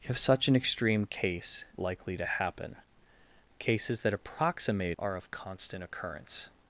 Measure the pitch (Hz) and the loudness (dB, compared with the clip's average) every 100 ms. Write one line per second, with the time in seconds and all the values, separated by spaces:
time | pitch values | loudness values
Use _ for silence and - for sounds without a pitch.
0 | - 123 - 131 - 127 - - 113 107 | 0 4 6 6 6 6 4 2 4 4
1 | 104 - 95 87 - - - - 92 92 | 0 0 -2 0 -2 -4 -6 -6 -4 -4
2 | - 90 87 - 92 - 82 - _ _ | -6 -4 -4 -2 -2 -4 -12 -12 _ _
3 | _ - - - _ _ - 113 - 113 | _ -20 -20 -20 _ _ 0 2 0 0
4 | 107 101 - - 160 - - 101 90 85 | 0 -2 -8 -2 -2 0 0 0 0 -2
5 | 101 92 - - 98 95 - 95 90 - | -4 -4 -8 -12 -10 -6 -6 -6 -10 -8
6 | 87 78 - - - - | -8 -8 -6 -6 -8 -16